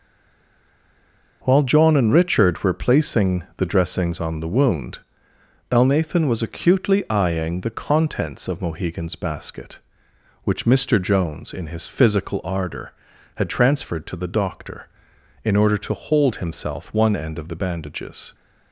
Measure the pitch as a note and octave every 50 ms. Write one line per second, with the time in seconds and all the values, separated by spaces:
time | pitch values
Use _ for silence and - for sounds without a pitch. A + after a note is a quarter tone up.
0 | _ _ _ _ _ _ _ _ _ _ _ _ _ _ _ _ _ _ _ _
1 | _ _ _ _ _ _ _ _ - C3 C3 D3 C#3+ B2+ D3 D3 D#3+ D#3+ D#3 C#3+
2 | A#2+ G#2+ A#2+ E3 F3 - - - G#2 F2+ F2 - - F#2+ F2 - - A#2+ B2 D3+
3 | D3+ - - A#2 G2 F#2 F#2 F2+ - - _ - F#2 E2+ - F#2+ F2+ - - F#2
4 | F2+ E2+ E2 - E2+ D#2+ D#2+ D#2 D#2+ E2 F#2 B2+ C#3+ B2 F2+ D2+ A#1+ - - -
5 | _ _ _ _ _ _ _ _ _ _ _ _ _ _ B2 A#2+ B2+ C3 C#3 D#3
6 | D#3+ - - E3+ D#3+ C#3 A#2+ A2 A#2 G#2 - - - E3+ F#3+ F#3 - - F#3+ G3+
7 | - _ G#2+ G#2 F#2+ F2 E2+ D#2+ D#2+ E2 E2+ F2+ F#2+ A#2+ - - - - D3 D#3+
8 | D#3+ D3 - - F2 D2+ C2+ - - - F2 - F#2 E2+ D#2 - F#2+ E2+ - E2
9 | E2+ E2 - _ - E2+ D2+ C#2+ - - - - - - - - _ _ _ _
10 | _ _ _ _ _ _ _ _ _ - F#2+ - - A#2 B2+ C3 - - A#2 G2+
11 | F#2 - G2+ F#2+ F2+ D#2+ D2+ D#2 - - - - E2 D2+ E2 E2+ - - - -
12 | B2+ A2 G#2 G2+ - - G2+ - - F#2 F#2+ F#2+ F#2+ F2 - B1 A1 - _ _
13 | _ _ _ _ _ _ _ - G2+ F2 - - B2 C3 D3 - - - F2+ D#2+
14 | - - - E2 F2+ E2+ - G#2+ G2+ F#2 - _ - - - - - _ _ _
15 | _ _ _ _ _ _ _ - _ A2+ G2 G#2 G#2+ G#2+ G#2 G2 - - G#2+ -
16 | - - D#3 D3+ D3 C3 - - F2+ E2+ D#2+ - - D#2 C#2+ D#2+ - - - G#2+
17 | A2 A2 G#2 E2 D#2 D#2+ D#2+ E2 D2+ E2 F2 E2 G2 F#2 F2 E2 D#2+ D#2+ - -
18 | - G1+ - - - - - _ _ _ _ _ _ _